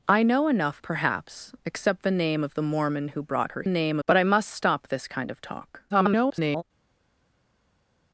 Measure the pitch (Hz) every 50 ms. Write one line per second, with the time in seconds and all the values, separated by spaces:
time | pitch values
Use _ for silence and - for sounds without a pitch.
0 | _ - 196 214 233 233 240 269 302 311 269 196 156 147 - - - - 165 143
1 | 156 135 107 90 - - - - - - - _ _ 165 - - - 208 190 -
2 | - 196 190 180 165 160 156 151 151 143 _ - 156 151 151 156 151 147 147 147
3 | 143 147 - 147 147 - 135 127 117 - - - - 196 180 170 160 156 156 151
4 | - - 185 185 180 190 202 214 208 - - - - - 156 - - - 135 131
5 | - - - 135 127 - - _ - - - - - _ - - _ _ 202 196
6 | 185 202 202 220 247 269 - - 160 151 147 160 175 _ _ _ _ _ _ _
7 | _ _ _ _ _ _ _ _ _ _ _ _ _ _ _ _ _ _ _ _
8 | _ _